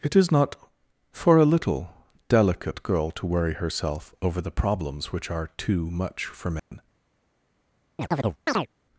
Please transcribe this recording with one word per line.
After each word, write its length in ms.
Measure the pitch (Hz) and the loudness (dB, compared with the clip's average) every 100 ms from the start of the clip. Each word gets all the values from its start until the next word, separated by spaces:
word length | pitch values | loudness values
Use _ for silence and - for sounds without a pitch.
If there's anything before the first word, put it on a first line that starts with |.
"It 120 | - | 4
is 160 | 196 180 | 4 6
not 240 | 151 147 - - _ _ _ _ | 4 2 -4 -20 _ _ _ _
for 260 | - - 160 | -2 4 6
a 80 | |
little, 460 | 151 165 - 71 90 - _ _ _ | 6 4 0 -4 -6 -16 _ _ _
delicate 540 | 117 98 85 - - | 4 4 2 -6 -8
girl 300 | - 90 80 | -2 -2 -2
to 160 | - 87 | -4 -2
worry 260 | 87 82 | 0 0
herself 640 | 80 85 - 80 73 - _ | -2 -4 -4 -4 -6 -10 _
over 200 | 92 90 | -4 -4
the 100 | 92 | -4
problems 600 | - 101 101 73 71 - | -2 -2 -2 -4 -8 -8
which 180 | 82 - | -8 -6
are 220 | 82 78 - | -8 -8 -8
too 340 | - 92 82 | -2 -2 -2
much 340 | 85 92 - | -4 -6 -6
for 240 | - - 90 | -12 -8 -6
men." 320 | 80 _ - _ _ _ _ _ _ _ _ _ _ _ - 117 143 131 - - 220 139 _ _ | -6 _ -20 _ _ _ _ _ _ _ _ _ _ _ -10 -4 -2 -2 -4 -4 -2 -4 _ _